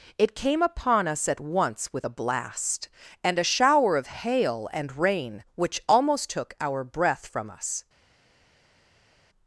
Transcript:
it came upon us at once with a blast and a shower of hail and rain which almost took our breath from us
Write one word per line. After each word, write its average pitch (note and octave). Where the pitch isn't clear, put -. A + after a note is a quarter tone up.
it G#3+
came D4+
upon B3
us D3+
at -
once D3+
with C3+
a A#2+
blast A#2+
and F3+
a F3
shower B3
of -
hail E3
and C#3+
rain C#3+
which -
almost C4+
took -
our C3+
breath D3
from G#2+
us -